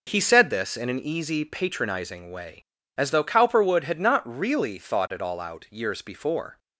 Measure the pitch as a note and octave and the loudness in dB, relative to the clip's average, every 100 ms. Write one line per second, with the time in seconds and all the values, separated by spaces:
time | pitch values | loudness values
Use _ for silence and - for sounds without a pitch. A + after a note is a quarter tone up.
0 | - G#3 - A#3+ F3+ G#2 F#2+ A#2 A#2+ B2+ | -2 -2 6 6 6 0 -2 -4 -4 -4
1 | D3 E3 D#3 D#3 D3+ - F#3 - A2+ F#2 | -4 -4 -2 -4 -4 -4 -4 -2 -2 -2
2 | F2 F2 F2 F2+ E2+ - _ _ _ - | -6 -10 -12 -10 -12 -16 _ _ _ -2
3 | C#3 D#3 D3+ G#3 A#3+ A#3 G3 F3 D3+ D#3+ | 2 2 4 4 6 6 4 2 0 0
4 | G#3 - A#2+ A#2+ G#3+ D4 B2+ F#2 - G#2+ | 2 2 -2 -4 -2 0 -2 -4 -2 0
5 | F#2 F#2 F#2 F2 E2+ E2 - G#2+ A2+ F#2+ | 0 -2 -4 -4 -6 -10 -14 -6 -6 -6
6 | - F2+ D3 D#3+ - - _ | -10 -6 -2 -2 -4 -16 _